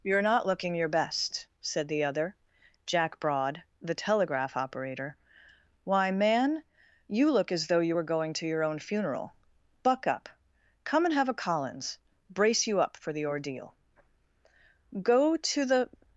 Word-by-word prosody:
"You're 195 +1 +3
not 225 0 +3
looking 180 -2 -1
your 165 -1 +1
best," 160 -1 0
said 155 -1 -3
the 150 -1 0
other, 155 +6 -2 0.5
Jack 165 -2 0
Broad, 140 +1 -1 0.2
the 170 -1 -3
telegraph 165 -11 0
operator. 130 +2 -6 0.7
"Why, 195 0 +3
man, 235 +10 +3 0.4
you 270 +9 +3
look 185 -6 +2
as 165 -3 0
though 170 -1 +4
you 165 0 +1
were 170 0 0
going 160 0 -2
to 165 - -3
your 160 0 -1
own 155 0 -1
funeral. 210 +8 -4 0.5
Buck 260 +2 +2
up! - - -1 0.6
Come 310 +4 +3
and 345 -3 +2
have 275 -2 +3
a 260 - 0
'Collins'; 140 - -3 0.3
brace 215 +4 +4
you 205 -4 +2
up - - 0
for 160 - -7
the 150 0 -4
ordeal." 145 -3 -6 1.3
"Go 270 - +5
to 290 -3 0
the 255 -2 +3
175 Hz, 155 wpm, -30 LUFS, 155-220 Hz, 1.3 s, Go